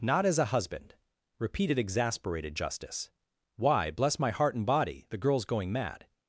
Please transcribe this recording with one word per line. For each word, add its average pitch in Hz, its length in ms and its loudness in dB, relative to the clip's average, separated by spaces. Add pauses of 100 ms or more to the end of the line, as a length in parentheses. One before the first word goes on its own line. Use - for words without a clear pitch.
"Not 147 220 2
as 170 140 4
a 147 60 4
husband!" 104 500 -2 (420)
repeated 147 400 0
exasperated 98 760 -2
justice. - 560 -6 (440)
"Why, 107 360 2
bless 135 260 0
my 127 140 0
heart 147 240 2
and 110 100 -2
body, 117 440 0
the 110 80 -6
girl's 131 280 2
going 98 260 -2
mad! 110 340 -6 (220)